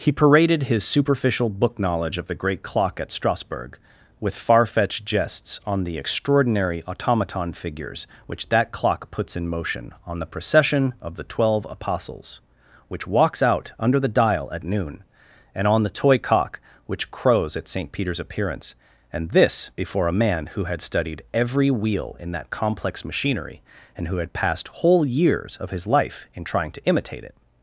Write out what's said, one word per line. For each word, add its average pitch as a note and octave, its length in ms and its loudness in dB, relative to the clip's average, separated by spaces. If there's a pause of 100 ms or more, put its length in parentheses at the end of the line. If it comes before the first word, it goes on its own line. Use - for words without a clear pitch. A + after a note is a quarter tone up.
He D3 100 4
paraded D#3 520 6
his A#2 200 0
superficial C3+ 640 2
book G#2+ 300 0
knowledge E2+ 400 0
of E2+ 80 -4
the E2+ 160 -6
great F#2+ 220 -2
clock F#2+ 360 -2
at - 120 -6
Strasbourg, D2+ 680 -4 (420)
with G#2 160 -2
far A#2 300 6
fetched G#2 400 -2
jests - 580 -2
on G2 200 -2
the E2+ 160 -4
extraordinary G#2 880 0
automaton F#2 680 -2
figures D2+ 540 -8 (180)
which - 240 -8
that A2+ 220 2
clock - 400 -2
puts - 240 -4
in E2+ 120 -2
motion E2 460 -6 (140)
on F2 100 -6
the E2 80 -4
procession C#3 760 2
of E2+ 140 -10
the - 60 -10
Twelve A2 460 0
Apostles, - 720 -6 (460)
which - 180 -8
walks C3 380 4
out A2+ 360 0
under B2+ 200 2
the C3+ 80 0
dial G#2 440 2
at E2+ 120 -8
noon, F2 400 -4 (500)
and G2 140 0
on A2 160 4
the G#2 140 -2
toy C3+ 200 4
cock, - 420 2 (280)
which - 260 -6
crows G2 460 2
at D#2 100 -6
Saint E2 240 -4
Peter's F2 300 -4
appearance E2 540 -6 (360)
and E2 200 -4
this - 440 4
before F#2 320 -2
a F2+ 140 0
man E2+ 320 0
who G2+ 100 -4
had F2 180 -4
studied D#2+ 420 -4 (100)
every B2 360 2
wheel G2+ 520 -2
in E2+ 100 -6
that E2 200 -8
complex G#2+ 520 -2
machinery, F2 600 -4 (340)
and E2+ 100 -4
who F2+ 120 -2
had E2 120 -4
passed - 440 -2
whole F3 300 4
years C3 520 0
of F#2 140 -8
his F#2 160 -4
life B2 480 0
in E2+ 100 -10
trying E2 260 -2
to - 140 -14
imitate C#3 400 -2
it. - 100 -18 (280)